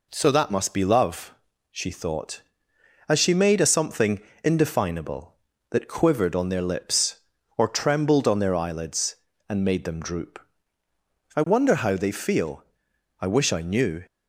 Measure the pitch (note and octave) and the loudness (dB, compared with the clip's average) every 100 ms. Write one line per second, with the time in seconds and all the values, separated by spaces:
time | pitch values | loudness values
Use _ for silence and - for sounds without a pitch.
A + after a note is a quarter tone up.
0 | _ - D3+ C#3+ - G2 - G2 F#2+ A#2 | _ 0 2 2 0 -2 -2 -2 4 4
1 | F#2+ E2+ - _ _ _ _ - F#2 - | 2 -4 -16 _ _ _ _ -10 -10 -6
2 | E2+ D#2 - - _ _ _ _ _ _ | -6 -6 -8 -18 _ _ _ _ _ _
3 | - D3+ - F3+ G3+ G3+ D#3 - D#3 - | -2 0 2 4 4 4 4 2 -2 0
4 | G#2+ G2+ - _ D#3 D#3+ D#3 - F#2+ E2+ | 0 0 -8 _ 0 2 2 2 -2 -4
5 | D2+ C2+ D#2 _ _ _ _ A2+ - - | -8 -10 -12 _ _ _ _ -4 -4 0
6 | E3 C3+ F2+ F2+ F2+ F#2 F2+ F2 - - | 2 2 0 0 -2 -2 -2 -6 -4 -2
7 | - - _ _ _ - A2 - D3+ D3 | -2 -6 _ _ _ -2 -2 0 0 0
8 | D3 D3 B2 G#2 G2 F2 E2+ E2 D#2+ - | 2 2 4 2 0 0 -2 -6 -8 -6
9 | - - _ _ _ G2+ G2 F#2 - D#2+ | -6 -8 _ _ _ -2 0 0 -4 -8
10 | - F2 - - _ _ _ _ _ _ | -6 -8 -8 -16 _ _ _ _ _ _
11 | _ _ _ - D#3 A3+ C#4 E3+ - G3 | _ _ _ -2 2 2 4 2 2 0
12 | G2+ - - F#3 E2 C#2+ _ _ _ _ | -2 -2 -2 0 -2 -8 _ _ _ _
13 | _ _ F#2+ A#2 C#3+ F2 E2+ G#2 A#2+ E2 | _ _ 0 0 0 -2 -2 -2 -2 -4
14 | F#2+ _ | -14 _